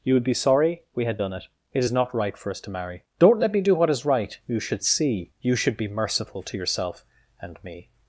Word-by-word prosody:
You 130 - +2
would 125 - +3
be 125 0 +1
sorry 150 +7 +3
we 120 - -1
had 115 -2 -3
done 100 -2 -4
it. 95 - -9 0.3
It 130 -2 +1
is 120 - 0
not 125 0 0
right 105 -4 -2
for 100 - -7
us - - -9
to - - -13
marry. 90 -1 -8 0.2
Don't 215 +7 +8
let 215 - +1
me 205 - +2
do 195 0 +4
what 170 -1 +3
is 145 -3 -1
right! 115 -7 0
You 115 -2 -2
should 100 - -5
see 105 - +1
you 125 0 +1
should 110 -1 0
be 110 - -3
merciful 105 0 -3
to - - -8
yourself - - -3 0.4
and - - -13
me." - - -15
120 Hz, 250 wpm, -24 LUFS, 105-140 Hz, 0.4 s, Don't